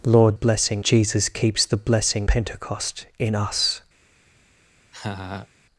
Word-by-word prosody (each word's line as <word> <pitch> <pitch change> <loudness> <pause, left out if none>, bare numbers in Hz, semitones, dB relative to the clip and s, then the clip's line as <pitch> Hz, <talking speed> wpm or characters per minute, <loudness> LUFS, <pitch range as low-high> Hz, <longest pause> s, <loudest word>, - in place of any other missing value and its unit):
Lord 115 -3 +6
blessing 110 -2 0
Jesus 105 -1 +2
keeps 110 -4 +1
the 120 - -2
blessing 110 -1 0
Pentecost 115 -1 -5
in 110 -3 -2
us. 105 -2 0
110 Hz, 95 wpm, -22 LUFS, 105-115 Hz, -, Lord